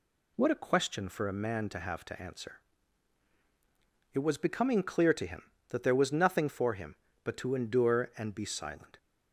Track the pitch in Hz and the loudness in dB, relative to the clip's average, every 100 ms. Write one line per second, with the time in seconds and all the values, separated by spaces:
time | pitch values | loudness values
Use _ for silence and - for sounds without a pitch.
0 | _ _ _ - 311 302 - 180 - - | _ _ _ 0 0 0 0 0 0 -6
1 | 95 - 101 98 107 113 104 101 92 85 | -8 -4 -2 -2 -2 -2 -4 -6 -6 -8
2 | - - 90 - - - _ _ _ _ | -8 -12 -12 -12 -16 -16 _ _ _ _
3 | _ _ _ _ _ _ _ _ _ _ | _ _ _ _ _ _ _ _ _ _
4 | _ 139 151 143 165 - 254 226 - - | _ -2 -2 0 -2 0 2 2 0 4
5 | 170 156 90 82 - _ _ 123 131 127 | 4 4 -2 -8 -16 _ _ -2 2 4
6 | 135 147 180 - 147 - 123 101 76 - | 4 4 2 2 -2 0 -2 -2 -10 -14
7 | _ _ - 113 127 131 113 123 117 117 | _ _ -8 -4 -4 -2 2 4 4 4
8 | 127 - 110 98 101 - 76 73 - - | 0 -6 -8 -6 -8 -6 -8 -10 -18 -20
9 | _ _ _ | _ _ _